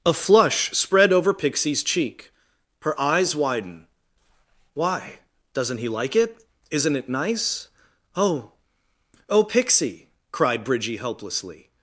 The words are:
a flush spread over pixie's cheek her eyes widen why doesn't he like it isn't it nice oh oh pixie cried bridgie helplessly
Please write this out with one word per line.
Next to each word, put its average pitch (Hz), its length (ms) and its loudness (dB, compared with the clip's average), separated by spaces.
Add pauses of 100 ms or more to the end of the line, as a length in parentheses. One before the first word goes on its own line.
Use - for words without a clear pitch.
a 170 100 2
flush - 580 4
spread 190 420 4
over 180 180 4
pixie's 147 520 -2
cheek - 480 -4 (480)
her 151 200 -4
eyes 156 360 0
widen 110 500 -4 (880)
why 151 460 -4 (340)
doesn't 127 240 -4
he 117 120 -6
like 113 260 -4
it 226 280 0 (280)
isn't 147 240 0
it 131 120 -6
nice 165 600 -4 (480)
oh 170 360 -2 (760)
oh 208 140 4
pixie 208 680 0 (220)
cried 120 320 0
bridgie 113 340 -4
helplessly 95 720 -10 (140)